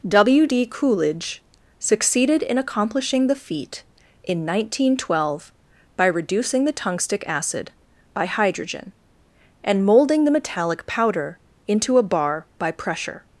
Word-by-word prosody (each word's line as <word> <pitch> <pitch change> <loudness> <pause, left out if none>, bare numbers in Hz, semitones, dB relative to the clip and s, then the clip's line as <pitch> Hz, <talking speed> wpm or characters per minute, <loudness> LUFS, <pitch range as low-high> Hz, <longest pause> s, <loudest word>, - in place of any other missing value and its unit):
W 250 +10 +6
D. 250 -3 +1
Coolidge 180 - -2 0.3
succeeded 260 +7 +3
in 245 - -1
accomplishing 260 +2 0
the 275 - +2
feat - - -9 0.4
in 175 -3 -3
nineteen 225 - 0
twelve 155 - -3 0.4
by 185 - +4
reducing 210 - 0
the 305 - 0
tungstic 195 -1 -3
acid - - -3 0.4
by - - -2
hydrogen - - -2 0.7
and 195 -1 +1
molding 290 +8 +6
the 295 - +4
metallic 170 - -2
powder 210 -8 -1 0.3
into 215 +5 +3
a - - +4
bar 160 -5 -2
by 165 -2 -2
pressure. 160 - -7
215 Hz, 125 wpm, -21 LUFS, 175-265 Hz, 0.7 s, W